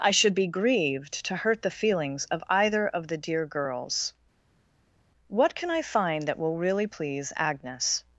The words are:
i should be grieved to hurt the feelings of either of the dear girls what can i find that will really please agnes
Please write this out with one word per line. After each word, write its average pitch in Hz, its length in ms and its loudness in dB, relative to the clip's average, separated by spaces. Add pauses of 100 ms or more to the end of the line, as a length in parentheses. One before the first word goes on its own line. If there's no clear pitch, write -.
i 196 60 6
should 202 240 4
be 190 140 2
grieved 165 640 0 (120)
to 185 100 -2
hurt 220 260 0
the - 160 -2
feelings 156 540 0
of 170 180 -2
either 208 380 4
of 165 200 -2
the 160 100 -4
dear 160 280 -2
girls 139 680 -4 (1160)
what 254 260 2
can 349 160 -4
i 330 100 0
find 165 460 0
that 147 100 -2
will 160 220 -2
really 190 260 0
please 143 500 -6
agnes 139 680 -2 (160)